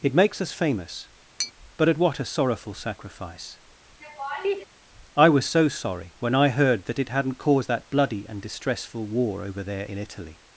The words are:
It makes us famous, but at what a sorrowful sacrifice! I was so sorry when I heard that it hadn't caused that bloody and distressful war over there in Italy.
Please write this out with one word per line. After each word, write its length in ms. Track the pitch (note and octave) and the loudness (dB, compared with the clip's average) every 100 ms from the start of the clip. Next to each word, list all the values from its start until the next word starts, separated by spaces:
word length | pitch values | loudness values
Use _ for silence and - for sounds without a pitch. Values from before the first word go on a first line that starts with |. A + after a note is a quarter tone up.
It 140 | C#3+ | 4
makes 260 | C3+ G#3 - | 4 4 2
us 100 | F#3 | -8
famous, 580 | - D#3+ G#2+ E2+ - - - - - - - - - | 0 0 0 -4 -14 -16 -20 -20 -10 -10 -10 -20 2
but 140 | D#3+ | 2
at 80 | D3+ | 4
what 200 | F3 C3+ | 2 2
a 60 | |
sorrowful 480 | B2+ - C3 A2 - | -4 0 0 0 -6
sacrifice! 840 | G2 A2+ G#2 G2+ - F2 F2 - - - - - - D4+ D4+ C#4 - F#4+ G4 - _ _ - - - | -8 -8 -8 -12 -12 -12 -12 -16 -18 -20 -20 -20 -20 -20 -10 -8 -4 -4 -4 -8 _ _ -20 -4 6
I 140 | E3 | 6
was 160 | C#3+ | 6
so 240 | - E3 D#3 | 2 2 2
sorry 480 | - G#2+ F2+ E2+ - | 0 -6 -6 -10 -6
when 160 | A#2+ | 0
I 160 | C3 C#3+ | 4 4
heard 360 | A#2+ C3+ A2+ - | 4 2 2 0
that 120 | B2 | -4
it 120 | B2+ | -2
hadn't 260 | C3+ C3 B2+ | -2 -2 -2
caused 340 | D3 C#3 B2 | 4 4 2
that 240 | A#2 - | -4 0
bloody 340 | C#3 C#3 G2+ G2+ | 0 2 -2 -8
and 120 | G2+ | -10
distressful 680 | G#2 - - - - A#2 G#2+ | -10 -6 -4 -4 -6 -8 -4
war 340 | A2+ A#2+ F#2+ | 0 0 -2
over 220 | F#2+ F#2+ | -6 -6
there 200 | F#2+ G2 | -6 -6
in 120 | G2 G2 | -6 -8
Italy. 460 | G2+ - E2 D#2+ _ | -8 -10 -14 -16 _